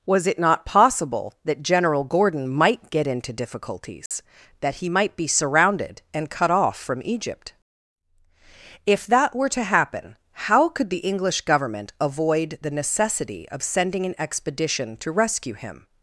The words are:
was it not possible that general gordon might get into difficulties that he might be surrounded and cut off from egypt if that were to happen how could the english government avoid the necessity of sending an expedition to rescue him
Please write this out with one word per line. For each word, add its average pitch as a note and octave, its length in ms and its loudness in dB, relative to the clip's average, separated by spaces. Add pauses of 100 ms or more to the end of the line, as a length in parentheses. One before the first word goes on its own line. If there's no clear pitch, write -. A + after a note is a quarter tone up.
was F#3+ 200 2
it E3+ 140 0
not E3+ 260 2
possible C#3 680 2 (100)
that D3+ 160 -2
general E3 420 2
gordon D#3 460 0
might D#3+ 400 2
get D3+ 160 0
into B2 260 -4
difficulties - 920 -10 (360)
that C#3 160 -2
he F3+ 140 -4
might F#3+ 300 0
be E3 100 -4
surrounded D#3 760 2 (100)
and D3+ 180 -4
cut E3+ 200 2
off E3+ 260 2
from B2+ 280 -6
egypt - 480 -6 (1300)
if G3+ 200 2
that B3 280 4
were C4 140 0
to B3+ 140 -2
happen D#3+ 520 0 (160)
how C4+ 380 4
could C4+ 200 -4
the F3+ 160 -6
english F#3+ 360 -2
government A#2 580 -2
avoid D#3 600 -2
the D3+ 100 -6
necessity C#3+ 800 -4
of C3 120 -10
sending F#3 440 -2
an F#3 140 -6
expedition D3 760 -4
to - 140 -6
rescue F#3 440 -2
him E2 340 -14 (140)